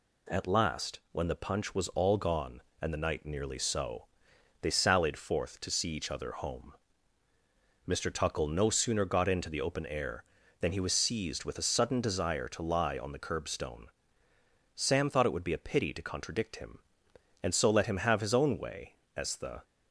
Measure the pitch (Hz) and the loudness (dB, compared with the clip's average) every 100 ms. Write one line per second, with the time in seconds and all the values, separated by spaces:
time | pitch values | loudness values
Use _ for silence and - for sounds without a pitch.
0 | _ _ - 95 92 104 98 57 - - | _ _ -4 -4 2 4 4 0 -8 -10
1 | _ - 87 80 - 98 - 98 87 - | _ -2 0 -2 0 -2 0 -2 -2 2
2 | 92 104 92 80 65 62 _ _ 82 76 | 4 4 2 0 -2 -12 _ _ -4 -2
3 | 80 78 76 73 69 65 - 78 65 58 | -2 -2 -6 -6 -6 -4 -2 -2 -4 -6
4 | - _ _ - _ _ 85 - 101 92 | -14 _ _ -20 _ _ 0 2 6 6
5 | 80 71 - 80 64 - - - 90 76 | 4 -2 -2 -2 -2 -10 -4 -2 -2 -4
6 | - 69 60 - 76 64 71 - _ _ | -4 -6 -6 -6 -6 -6 -14 -20 _ _
7 | _ _ _ _ _ _ _ _ - 90 | _ _ _ _ _ _ _ _ -4 -2
8 | 85 - 90 - 76 82 110 - - 107 | -2 0 0 2 0 2 2 2 0 0
9 | 95 92 90 90 82 73 76 - 80 76 | 2 2 2 0 0 -2 -2 -4 -6 -4
10 | 67 57 _ _ _ _ 104 95 90 - | -4 -8 _ _ _ _ -2 0 0 2
11 | - 117 85 - 73 - - - 120 127 | 2 0 -2 -4 -6 -2 0 2 2 2
12 | 113 92 85 76 64 - 82 85 78 67 | 0 0 0 -2 -4 -6 0 2 2 -2
13 | 67 71 - 82 76 - 67 58 55 _ | -6 -10 -4 -4 -4 -6 -6 -8 -18 _
14 | _ _ _ _ _ _ _ - - 135 | _ _ _ _ _ _ _ -4 2 2
15 | 143 135 117 82 90 76 - 147 87 - | 4 4 4 2 -2 -4 0 0 0 -6
16 | - 71 - - 110 - 60 - _ _ | -8 -8 -4 -4 -4 -8 -14 -16 _ _
17 | _ - _ _ 92 - 110 107 101 95 | _ -20 _ _ -2 4 6 6 4 0
18 | 110 107 107 120 147 92 60 92 - _ | 2 2 4 4 4 0 -4 -8 -14 _
19 | _ - 67 - 65 58 _ _ _ | _ -8 -6 -6 -8 -10 _ _ _